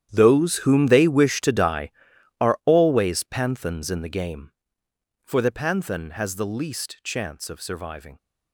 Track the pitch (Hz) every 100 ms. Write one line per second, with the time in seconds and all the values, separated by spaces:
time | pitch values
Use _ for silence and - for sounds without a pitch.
0 | _ 107 110 139 170 - 135 139 143 123
1 | 165 139 139 - - 107 85 78 73 _
2 | _ _ _ _ 120 - - 165 165 127
3 | 98 - - 131 127 131 85 82 76 87
4 | 80 95 87 76 71 _ _ _ _ _
5 | _ _ _ 135 120 - 151 196 - 90
6 | 80 80 104 95 101 113 160 120 - -
7 | - 127 92 73 - 80 - 87 87 78
8 | 76 69 _ _ _